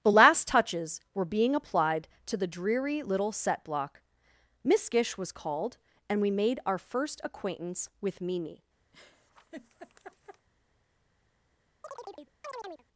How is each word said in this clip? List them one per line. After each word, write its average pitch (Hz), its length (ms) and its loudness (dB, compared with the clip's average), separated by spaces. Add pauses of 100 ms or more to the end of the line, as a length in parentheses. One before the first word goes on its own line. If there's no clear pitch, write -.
The 214 80 6
last 233 380 8
touches 170 540 0 (120)
were 190 120 -2
being 220 320 2
applied 160 500 0 (200)
to 226 100 -4
the 185 100 -2
dreary 240 560 -2
little 202 320 -2
set... - 320 -4
block 147 380 -6 (600)
Miss 339 280 2
Gish 233 280 0
was 185 140 -8
called, 165 460 -6 (340)
and 208 100 0
we 202 120 2
made 208 340 0
our 190 120 0
first - 440 -6
acquaintance - 640 -8 (120)
with 196 200 -6
Mimi. 175 440 -6 (4000)